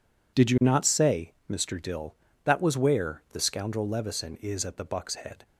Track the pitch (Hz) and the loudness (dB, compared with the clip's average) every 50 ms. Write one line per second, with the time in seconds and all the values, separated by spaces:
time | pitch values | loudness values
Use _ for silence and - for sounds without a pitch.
0 | _ _ _ _ _ _ _ 131 123 113 127 123 127 131 127 147 - - - - | _ _ _ _ _ _ _ 4 4 6 6 4 4 4 4 4 2 2 2 4
1 | 156 147 104 82 82 - _ _ _ - 104 - - - 95 90 - 92 87 80 | 4 2 2 0 -4 -10 _ _ _ -8 -6 -4 -4 -6 -6 -6 -6 -6 -6 -6
2 | 78 78 _ _ _ _ _ _ _ 147 143 - 180 165 135 131 131 143 147 110 | -8 -10 _ _ _ _ _ _ _ 0 2 4 2 0 2 4 2 2 4 2
3 | 87 80 76 - _ _ - 92 - - - - 98 107 110 110 107 104 110 117 | 0 -2 -4 -8 _ _ -6 -4 -4 -4 -2 -4 -4 -4 -2 -2 -2 -2 -2 -4
4 | 110 101 - - - 80 80 - - 101 101 92 90 92 - - 92 - 98 90 | -4 -4 -6 -8 -8 -10 -12 -10 -8 -6 -6 -4 -6 -6 -6 -10 -8 -6 -6 -6
5 | - - - - - - 95 _ - _ _ | -6 -8 -12 -10 -10 -14 -16 _ -20 _ _